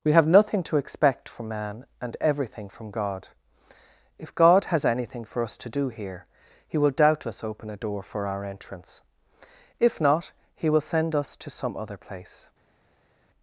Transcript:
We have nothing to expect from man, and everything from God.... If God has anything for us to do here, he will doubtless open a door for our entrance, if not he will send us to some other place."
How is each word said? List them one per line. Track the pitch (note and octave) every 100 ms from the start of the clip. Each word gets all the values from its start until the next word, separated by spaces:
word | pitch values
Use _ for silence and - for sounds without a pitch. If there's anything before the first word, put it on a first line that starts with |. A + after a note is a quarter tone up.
We | D3+
have | D#3+ D#3
nothing | F#3 G#3+ G3+
to | D#3+ D3
expect | - - D3 B2+ -
from | - A2+
man, | G#2+ G#2+ G#2+ - _
and | A#2+ -
everything | D#3+ C#3+ B2 - G2+
from | - A2
God.... | G#2+ G2+ F#2+ - _ _ _ _ - - _ _ _
If | D#3+
God | - E3+ F#3+
has | - D#3+
anything | C3 A#2+ A#2+ A#2+
for | A2+ B2
us | A#2 -
to | A#2
do | C#3 C#3
here, | A2+ G2 F2+ - _ _ - _
he | D#3
will | D3
doubtless | C3+ D3+ D3+ A#2+ -
open | A2 G#2+ A2
a | G#2
door | G#2+ G2+
for | - G#2+ G2+
our | G2
entrance, | G2+ G2 - F#2 - - _ _ _ _ - - _ _
if | A#3 -
not | D3 D#3+ - _ _
he | _ D#3+
will | D3+
send | - E3 E3
us | D3+ C#3+ -
to | -
some | - B2 E2
other | G#2+ G2+
place." | - F#2 F2+ - - _ _ _ _ _ _ _ _ _